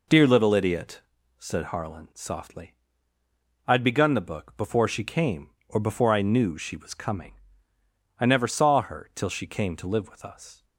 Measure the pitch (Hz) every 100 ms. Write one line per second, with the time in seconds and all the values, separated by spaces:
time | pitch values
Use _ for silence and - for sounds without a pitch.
0 | _ 160 143 120 107 104 92 85 - -
1 | _ _ _ _ - 92 78 85 80 80
2 | 80 - - 82 - - 85 _ _ _
3 | _ _ _ _ _ _ - 127 123 120
4 | 151 123 85 80 - - 104 120 110 -
5 | 107 165 165 80 - _ _ 110 107 -
6 | 120 104 101 120 104 76 - - - -
7 | - 98 - - _ _ _ _ _ _
8 | _ _ 123 131 120 - 151 139 104 78
9 | - - 98 - 80 - 90 80 90 110
10 | 101 - 98 - - - _